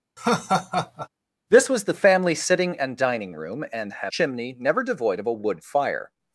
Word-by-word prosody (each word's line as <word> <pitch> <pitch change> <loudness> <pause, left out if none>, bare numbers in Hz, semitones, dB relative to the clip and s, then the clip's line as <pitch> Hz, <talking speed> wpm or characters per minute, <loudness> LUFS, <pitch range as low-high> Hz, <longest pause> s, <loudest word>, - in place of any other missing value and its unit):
This 475 - +8
was 250 -6 0
the - - -1
family 185 -4 +5
sitting 180 +1 +1
and 130 -2 -3
dining 115 -7 -1
room, 80 0 -9
and 110 -3 -6
had - - -8
chimney 125 -2 -3
never 255 - +1
devoid 250 -2 -2
of - - -9
a 115 - 0
wood 105 -1 -4
fire. 140 -1 -2
135 Hz, 160 wpm, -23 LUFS, 115-185 Hz, -, This